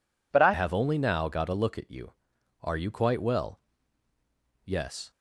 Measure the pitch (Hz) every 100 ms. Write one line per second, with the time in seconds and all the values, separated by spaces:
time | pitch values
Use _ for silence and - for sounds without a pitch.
0 | _ _ _ 139 165 135 90 92 139 151
1 | 135 85 80 80 82 95 107 - - 64
2 | 60 _ _ _ _ _ - 80 92 -
3 | 117 123 107 120 53 - _ _ _ _
4 | _ _ _ _ _ _ - 90 67 -
5 | - _